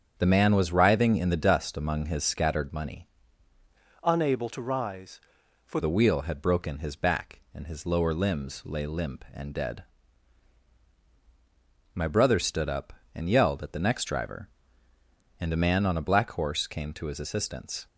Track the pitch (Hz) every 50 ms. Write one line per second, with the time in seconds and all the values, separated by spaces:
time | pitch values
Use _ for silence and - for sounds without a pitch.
0 | _ _ _ _ 87 90 95 98 104 104 104 98 92 85 87 90 90 98 110 104
1 | 120 117 110 - 87 90 85 80 76 98 87 78 - - - 78 76 78 76 78
2 | 76 76 82 73 - - - - 80 78 76 76 71 69 78 76 78 71 - -
3 | - _ _ _ _ _ _ _ _ _ _ _ _ _ _ _ _ _ _ _
4 | - 175 165 170 160 143 131 113 120 117 - 135 117 123 131 135 120 104 95 95
5 | 95 - - - _ _ _ _ _ _ _ _ _ _ - - 82 78 82 101
6 | 120 110 85 71 71 78 76 71 - 90 90 87 - 82 73 73 78 76 69 _
7 | - 90 82 - - _ - - _ _ - - - 76 80 73 - 87 85 87
8 | 85 82 80 80 95 101 87 73 69 67 - - - - 78 76 73 73 78 87
9 | 85 71 64 - - - - 62 69 73 71 73 69 58 58 - - _ _ _
10 | _ _ _ _ _ _ _ _ _ _ _ _ _ _ _ _ _ _ _ _
11 | _ _ _ _ _ - _ _ _ _ _ _ _ _ _ _ _ _ _ 87
12 | 85 78 78 110 123 131 117 85 - - - 82 78 71 69 69 - - - -
13 | _ _ _ - 80 87 107 135 117 82 71 71 - - - 78 85 107 123 -
14 | - - 76 64 57 50 50 50 92 - _ _ _ _ _ _ _ _ _ _
15 | _ _ _ _ _ _ _ _ 90 82 80 82 85 87 90 95 101 95 87 82
16 | 76 - 95 101 - - - - 78 73 76 - - - - - 73 76 78 -
17 | 80 76 71 - 76 - - 104 - - - 64 - - - - - _ _